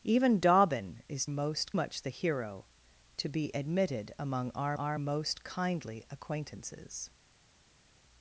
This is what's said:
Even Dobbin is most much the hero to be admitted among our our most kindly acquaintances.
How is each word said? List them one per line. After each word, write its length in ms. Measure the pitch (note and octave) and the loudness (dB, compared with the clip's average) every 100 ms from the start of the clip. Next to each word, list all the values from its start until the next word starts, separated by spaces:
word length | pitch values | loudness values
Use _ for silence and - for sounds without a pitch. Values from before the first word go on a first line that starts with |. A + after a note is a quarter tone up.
Even 360 | - A#3+ B3+ G#3 | 4 4 6 6
Dobbin 640 | F3 F#3 G3 B2 G2 A#2 - | 8 8 8 4 -4 -10 -8
is 200 | C#3 - | -6 -2
most 460 | C#3+ D3 D#3 - | -2 -2 -2 -2
much 320 | F#3+ C3+ - | -2 -2 -4
the 60 | C3+ | -8
hero 560 | - F3 C#3 A2 F#2+ - _ _ _ _ - | -2 -2 0 -4 -8 -14 _ _ _ _ -8
to 120 | D#3 | -4
be 220 | D3+ D3 | -2 -2
admitted 580 | C#3+ C#3+ F3 F#3+ B2 A2 - | -2 0 2 2 0 -6 -6
among 320 | C#3+ C3 B2+ | -2 -2 -2
our 220 | - C#3+ D3 | -2 -2 -2
our 220 | D3 D3+ | -2 -2
most 460 | C#3+ D3 D#3 - | -2 -2 -2 -6
kindly 640 | - - F3+ F3 A2+ A2 - | -8 -2 -2 -2 -4 -10 -10
acquaintances. 1000 | C#3 - D3+ D3 G2+ - - - - - _ _ _ _ _ _ _ _ _ _ _ | -14 -6 -6 -6 -10 -12 -12 -12 -12 -12 _ _ _ _ _ _ _ _ _ _ _